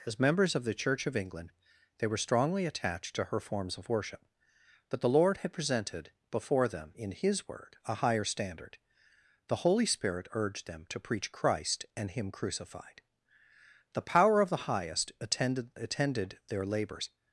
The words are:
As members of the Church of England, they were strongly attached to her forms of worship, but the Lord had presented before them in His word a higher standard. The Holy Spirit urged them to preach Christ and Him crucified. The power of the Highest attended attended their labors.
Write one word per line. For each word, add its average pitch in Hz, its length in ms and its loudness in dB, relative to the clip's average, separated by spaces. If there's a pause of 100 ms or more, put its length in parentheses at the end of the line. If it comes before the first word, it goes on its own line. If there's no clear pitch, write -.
As 113 140 -6
members 165 360 4
of 131 80 0
the 113 100 0
Church 135 320 0
of 135 100 -2
England, 90 360 -4 (480)
they 113 80 0
were 107 100 0
strongly 151 480 2
attached - 500 -4
to 98 100 0
her 113 140 -2
forms 98 380 -6
of - 100 -14
worship, 110 340 -2 (680)
but 127 120 -2
the 127 80 4
Lord 170 280 6
had 185 160 -4
presented 117 580 -2 (200)
before 127 360 2
them 80 280 -8
in 104 160 -6
His 190 360 0
word - 380 -14
a 110 100 0
higher 113 280 2
standard. - 560 -6 (680)
The - 160 0
Holy 202 220 6
Spirit 90 440 -2
urged 104 360 -2
them 80 240 -12
to 95 100 -6
preach - 320 -4
Christ - 520 0 (120)
and 101 140 -2
Him 98 200 -4
crucified. - 680 -8 (920)
The 123 80 -2
power 208 400 6
of 190 100 2
the - 200 -4
Highest 87 500 -2
attended 127 540 -2
attended 117 720 -2
their 98 200 -2
labors. 107 440 -4 (220)